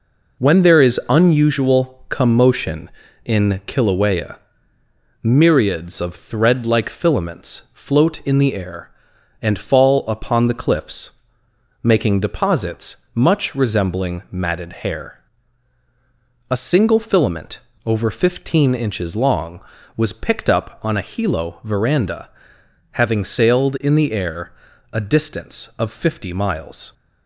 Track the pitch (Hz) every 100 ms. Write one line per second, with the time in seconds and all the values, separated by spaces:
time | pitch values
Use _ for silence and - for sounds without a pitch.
0 | _ _ _ _ 127 185 175 160 131 110
1 | - 139 180 151 151 143 131 131 127 -
2 | - - 123 117 127 123 - 80 - -
3 | - _ - 110 101 98 - - 110 92
4 | 104 90 - - _ _ _ _ _ _
5 | _ _ 110 131 165 151 101 85 85 -
6 | 87 - - 110 113 127 113 117 104 -
7 | 170 123 85 85 - - _ _ - 143
8 | 160 - - 139 139 95 90 87 - _
9 | _ _ _ _ 110 101 - 131 135 135
10 | - 107 - 117 120 120 - 80 - -
11 | - _ _ _ _ _ _ _ 113 113
12 | 113 101 98 - 202 160 90 82 - -
13 | _ 117 139 196 - 135 123 107 95 90
14 | 90 87 - 92 90 85 85 - 101 78
15 | 73 - _ _ _ _ _ _ _ _
16 | _ _ _ _ _ 127 - 185 214 220
17 | - 190 117 82 - - _ _ - 110
18 | 110 - 180 - - 160 139 127 110 -
19 | 85 101 135 90 82 87 - - - -
20 | 113 - - - - 90 - - 110 107
21 | - - 226 95 85 - 107 104 117 147
22 | 90 82 - _ - _ _ _ _ -
23 | 117 110 95 - 117 123 135 135 143 151
24 | 151 107 90 80 85 _ _ _ _ 110
25 | 104 151 - - - - - - 113 -
26 | 165 - 95 87 101 80 76 - - _
27 | _ _